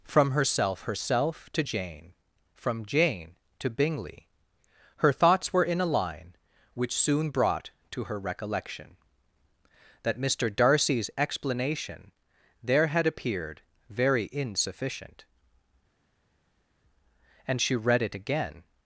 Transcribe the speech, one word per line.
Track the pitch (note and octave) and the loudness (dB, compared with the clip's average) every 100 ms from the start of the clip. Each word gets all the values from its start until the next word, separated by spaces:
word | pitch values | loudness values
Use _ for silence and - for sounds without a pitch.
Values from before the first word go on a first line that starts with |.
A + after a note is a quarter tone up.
From | - D3+ C#3 | 4 4 4
herself | C#3 C#3 - G2+ F#2+ | 2 0 2 0 0
herself | - G#2 - B2 D3+ - - | -6 -6 -2 0 0 -4 -8
to | - | -6
Jane, | D3 G#2+ F2+ D#2 E2+ _ _ _ _ | -2 -4 -6 -10 -18 _ _ _ _
from | _ B2+ A2+ | _ -4 -4
Jane | G#2 C#3+ E3 G2 E2 - _ _ | -2 0 2 -2 -12 -20 _ _
to | C3 | -4
Bingley, | A#2 D3+ D3 D#2+ - _ _ _ _ _ _ - - | 0 0 0 -8 -14 _ _ _ _ _ _ -20 2
her | D3 | 2
thoughts | - E3+ F#3 - | 6 6 6 2
were | F#3 | 0
in | F3 E3+ | 2 0
a | F3+ | 0
line | C3 F2+ D#2 E2+ _ _ _ _ | 0 0 -6 -16 _ _ _ _
which | - B2 - | -4 -2 0
soon | - D3 D#3 | 0 0 0
brought | C3+ G#2+ D#2+ - _ _ | 2 2 2 -6 _ _
to | - A2+ | -8 -6
her | G#2 | -4
recollection | F#2+ - G#2 G2+ - - - F#2+ _ _ _ _ _ _ _ _ - _ | -4 -6 -4 -4 -4 -14 -14 -20 _ _ _ _ _ _ _ _ -20 _
that | A#2 G#2+ | -4 0
Mister | C3 - A#2 | -2 0 0
Darcy's | G#2 B2 D3 - B2 G2+ - | 4 4 6 2 0 -2 -2
explanation | D3 - C#3 B2 C3 D#3 - E2 F#2 _ _ _ _ _ | -4 -2 -4 -2 -2 -4 -8 -12 -18 _ _ _ _ _
there | A2+ C3+ D#3+ | 2 2 4
had | E3 D#3+ | 2 0
appeared | - C3 F#2+ D#2 D#2 _ _ _ | 0 -4 -4 -6 -12 _ _ _
very | G#2 C3 C3 G2 | 0 2 2 -2
insufficient; | C#3+ C3 G2 - - C3+ - - - - _ _ _ _ _ _ _ _ _ _ _ _ _ _ _ _ _ _ _ _ _ - | -4 -4 -2 -4 -4 -6 -6 -14 -20 -20 _ _ _ _ _ _ _ _ _ _ _ _ _ _ _ _ _ _ _ _ _ -4
and | B2+ | -2
she | - B2 | 0 0
read | A2 A#2+ | 4 2
it | A2 | 2
again. | G2 G2+ D3 F#2 D#2 - _ | -4 -4 -4 -4 -10 -20 _